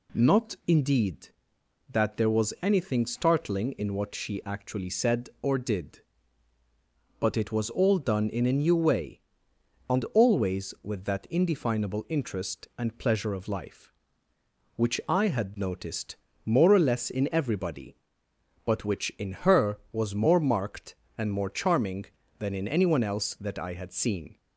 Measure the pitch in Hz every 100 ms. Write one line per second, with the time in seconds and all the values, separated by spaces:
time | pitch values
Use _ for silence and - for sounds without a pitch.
0 | _ - 120 208 233 - - 160 135 135
1 | 101 80 - _ _ _ _ _ _ 110
2 | 107 - 110 110 107 - 196 202 - 127
3 | 113 - 165 165 - 98 120 - 104 98
4 | 104 - - 98 101 101 - 104 92 -
5 | 120 120 120 _ 135 135 123 98 76 -
6 | _ _ _ _ _ _ _ _ _ _
7 | _ _ 110 113 104 107 107 - 190 190
8 | 135 107 107 120 123 139 151 170 160 107
9 | 69 - _ _ _ _ _ _ - 131
10 | 143 214 247 165 98 95 - - - 101
11 | 98 98 - 170 180 151 120 110 104 104
12 | - 160 - 95 92 - - - 120 -
13 | 123 107 107 98 98 95 - - - _
14 | _ _ _ _ _ _ _ - 120 -
15 | - 175 214 127 98 101 95 90 82 -
16 | - - _ _ - 117 175 202 147 127
17 | - 131 135 160 127 101 92 76 64 -
18 | _ _ _ _ _ _ - 107 104 98
19 | - - 98 92 185 180 107 104 _ 110
20 | 107 104 117 175 147 107 101 - - -
21 | _ - 107 101 98 - 190 165 98 95
22 | 92 _ _ _ 104 98 98 165 185 147
23 | 107 104 - - 104 98 87 87 90 -
24 | 123 95 69 - _